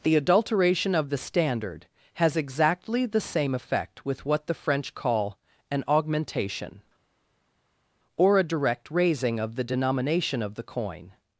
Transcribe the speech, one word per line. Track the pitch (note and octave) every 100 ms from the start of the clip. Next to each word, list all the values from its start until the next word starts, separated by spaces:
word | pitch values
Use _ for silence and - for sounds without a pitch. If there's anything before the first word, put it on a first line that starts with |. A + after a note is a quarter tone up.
The | E3
adulteration | D#3 C#3+ F#3 A3 G#3 F3+ F#3 G3
of | F3+ C#3+
the | C#3
standard | - F3 D#3 A#2 G#2 D#2+ - _ _
has | - E3
exactly | E3 C#3+ C3 D#3 F3+ - A#3
the | B3 A3
same | - E3 C#3
effect | B2+ - A2 F2 -
with | C3+ C3+
what | C#3 D3 -
the |
French | D#3+ - C#3+ C#3+
call | - C3 A2+ G#2 - _ _ _
an | C#3+ C#3
augmentation, | D3+ D3+ D3+ D#3 C#3 G2+ - - G2 _ _ _ _ _ _ _ _ _ _ _ _ _ -
or | F#3+ G3+
a |
direct | E3+ D#3+ C3+ A#2+ -
raising | D#3+ F3+ C#3+ B2 A#2
of | A2
the | A2+
denomination | A#2+ C3 C3 C3 C3+ F3 - B2
of | G#2+ G#2+
the |
coin. | - - G#2 E2 F2 _ _